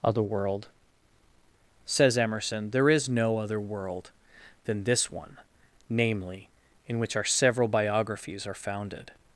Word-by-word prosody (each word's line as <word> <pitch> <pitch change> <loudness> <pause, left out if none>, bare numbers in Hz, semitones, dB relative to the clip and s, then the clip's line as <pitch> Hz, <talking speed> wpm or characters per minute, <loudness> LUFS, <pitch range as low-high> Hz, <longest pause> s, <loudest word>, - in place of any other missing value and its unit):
Other 115 0 +2
world? 100 -1 -3 1.2
says 130 -4 +5
Emerson, 110 -2 -1
there 135 +5 +5
is 150 -3 +4
no 115 -2 +1
other 110 0 -4
world, 95 -3 -8 0.5
than 105 -3 -3
this 120 +2 +3
one, - - -12 0.6
namely, 105 -5 -1 0.4
in 120 -1 -3
which 115 - -2
our 105 - 0
several 125 -2 +4
biographies 105 -2 -1
are 100 - -7
founded. 100 0 -9
110 Hz, 130 wpm, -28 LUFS, 100-115 Hz, 1.2 s, says